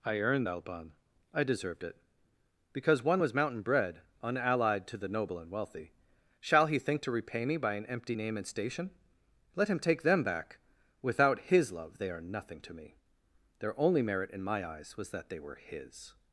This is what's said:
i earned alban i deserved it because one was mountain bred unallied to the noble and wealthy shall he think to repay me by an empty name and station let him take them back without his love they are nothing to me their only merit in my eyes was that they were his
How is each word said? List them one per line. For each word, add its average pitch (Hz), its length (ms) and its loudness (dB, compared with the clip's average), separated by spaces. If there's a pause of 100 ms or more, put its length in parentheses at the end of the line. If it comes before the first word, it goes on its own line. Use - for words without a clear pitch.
i 107 140 -2
earned 117 320 2
alban 85 460 -8 (400)
i 151 100 0
deserved 104 400 -2
it - 140 -8 (760)
because 135 300 4
one 175 180 4
was 151 140 2
mountain 127 300 0
bred 104 400 0 (200)
unallied 120 680 2
to 113 100 -10
the 98 100 -6
noble 95 300 -2
and 82 120 -12
wealthy 90 420 -8 (480)
shall 156 260 6
he 151 120 2
think 147 240 0
to - 80 -4
repay 117 360 -2
me 156 100 0
by 110 180 -2
an 104 120 -6
empty 120 300 -6
name 110 220 -4
and 101 100 -6
station 165 440 -6 (640)
let 202 140 0
him 190 100 0
take 165 240 2
them 165 220 6
back 87 340 -4 (420)
without 131 380 4
his 170 340 4
love 82 260 -10
they 95 120 -2
are 85 100 -6
nothing 87 420 -8
to - 120 -14
me 78 220 -16 (640)
their - 180 -4
only 156 240 4
merit 98 300 -2
in 98 100 -8
my 98 240 -2
eyes 78 300 -12
was 104 140 -10
that - 200 -10
they 87 80 -8
were 73 180 -12
his - 580 -14 (200)